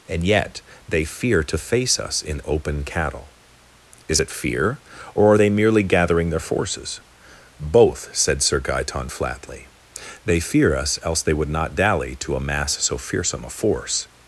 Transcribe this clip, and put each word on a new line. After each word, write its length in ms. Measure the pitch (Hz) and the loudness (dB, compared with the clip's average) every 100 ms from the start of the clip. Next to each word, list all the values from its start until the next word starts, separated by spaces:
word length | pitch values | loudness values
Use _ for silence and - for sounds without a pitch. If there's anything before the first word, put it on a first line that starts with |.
| - | -6
And 160 | 85 | -2
yet, 380 | 87 104 - - - - - | 2 2 2 -10 -18 -20 -2
they 180 | 82 | -2
fear 380 | 78 - 123 92 | -2 -2 2 2
to 140 | 78 82 | 2 -4
face 420 | - 120 127 - | 0 -2 0 -2
us 220 | 52 - | -2 -6
in 200 | - 73 | -4 -8
open 400 | - 76 76 73 | -2 -2 -2 -4
cattle." 480 | 71 - 76 - - - _ - _ _ _ - - | -4 -4 -4 -6 -18 -20 _ -20 _ _ _ -20 -2
"Is 140 | 78 | 0
it 120 | 73 | 0
fear, 500 | - 62 60 85 143 - - - | -4 -6 -2 -2 -4 -14 -20 -8
or 200 | - 104 | 2 6
are 40 | |
they 160 | 104 104 | 6 6
merely 320 | 104 107 110 | 4 4 4
gathering 480 | 95 92 87 85 85 | 4 2 4 2 2
their 80 | 80 | -2
forces?" 640 | - - - - - - - - - - - - | -2 -4 -2 -6 -10 -14 -16 -20 -20 -20 -20 -12
"Both," 560 | 76 117 104 67 - | 4 8 8 6 -8
said 280 | - - 69 | -2 0 2
Sir 180 | - 71 | 0 0
Gaeton 500 | 65 65 65 71 64 | -2 -4 -4 -6 -6
flatly. 580 | - 65 65 - - - - - - - - | -6 -6 -6 -12 -16 -18 -20 -18 -16 -16 -8
"They 160 | - 85 | 0 0
fear 360 | - 151 117 67 | 2 4 4 2
us, 220 | 73 - | -2 -4
else 200 | - 80 | -2 -2
they 100 | - | 0
would 160 | 76 73 | 0 0
not 300 | 78 80 82 | -2 -2 0
dally 400 | 101 85 65 64 | 2 2 -2 -8
to 200 | - 67 | -4 -4
amass 460 | 69 73 73 - | -2 -2 -2 -2
so 160 | - 62 | -2 -4
fearsome 460 | - - - 58 | -4 -4 -2 -6
a 60 | 60 | -10
force. 580 | - 110 64 - - - - | -2 0 0 -2 -6 -6 -20